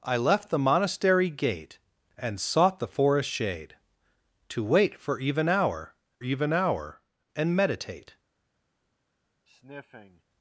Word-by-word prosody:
I 125 -1 -1
left 205 - +1
the 165 - 0
Monastery 185 +5 +3
gate, 110 - -5 0.4
And 110 -6 -6
sought 185 - +3
the - - -4
forest 140 0 +1
shade, 90 - -5 0.7
to 115 - -4
wait 185 - +3
For 140 -2 -4
even 145 +4 -1
hour 185 +2 0 0.3
even 135 +4 -2
hour, 165 - -1 0.3
and 165 +4 -1
meditate. 195 0 -3
150 Hz, 110 wpm, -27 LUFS, 125-185 Hz, 0.7 s, Monastery